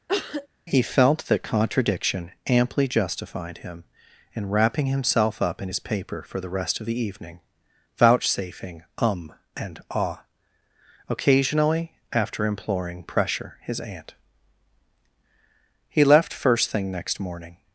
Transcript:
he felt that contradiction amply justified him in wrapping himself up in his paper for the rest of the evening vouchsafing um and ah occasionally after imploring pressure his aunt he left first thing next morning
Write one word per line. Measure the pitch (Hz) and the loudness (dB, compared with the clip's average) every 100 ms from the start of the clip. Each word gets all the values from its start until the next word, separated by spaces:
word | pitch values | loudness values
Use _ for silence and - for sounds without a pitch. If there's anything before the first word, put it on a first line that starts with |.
| _ 403 - 294 - _ - | _ -4 -2 -10 -10 _ 0
he | 143 | 2
felt | 117 - 127 151 - | 4 4 4 4 0
that | 104 | 0
contradiction | - 110 107 - 113 92 - 95 85 _ - | 2 0 2 0 0 0 -2 -4 -8 _ 2
amply | 123 123 - 135 | 2 2 0 0
justified | 117 92 - 98 92 87 85 | 0 0 -4 -8 -8 -8 -10
him | 95 85 - _ _ _ _ | -12 -12 -16 _ _ _ _
in | - 98 | -8 0
wrapping | 104 113 - | 4 4 2
himself | 135 135 127 120 110 - | -2 0 0 2 2 0
up | 92 - | -2 -2
in | 92 | -6
his | 90 | -6
paper | - 104 87 82 | -4 -4 -4 -10
for | - 95 | -8 -8
the | 90 | -4
rest | 95 92 - | -4 -4 -6
of | 110 | -4
the | 117 | -4
evening | 110 - 85 87 _ _ _ _ _ - | -4 -6 -14 -14 _ _ _ _ _ 6
vouchsafing | 117 123 - - 92 - 92 85 _ - | 6 6 2 -4 -6 -8 -12 -12 _ -2
um | 117 92 80 - _ - | -2 -2 -8 -16 _ -10
and | 101 80 - | -10 -10 -6
ah | 110 92 80 _ _ _ _ _ _ _ _ - | -4 -2 -6 _ _ _ _ _ _ _ _ -6
occasionally | - - 135 135 151 151 160 165 _ _ | 0 4 4 4 0 2 0 -4 _ _
after | 120 101 - | 0 0 -2
imploring | 107 104 - 92 90 87 | -2 -2 -2 -2 -4 -8
pressure | 85 - 92 - 87 - | -2 0 0 -4 -8 -12
his | - 120 | -8 -6
aunt | 110 87 - _ _ _ _ _ _ _ _ _ _ _ _ _ _ _ _ _ _ | -6 -10 -14 _ _ _ _ _ _ _ _ _ _ _ _ _ _ _ _ _ _
he | - | 2
left | 139 151 - - | 8 6 6 0
first | 135 117 - | 2 2 0
thing | 107 95 | -2 -2
next | 92 - - | -6 -6 -6
morning | 92 87 85 85 _ | -6 -8 -12 -18 _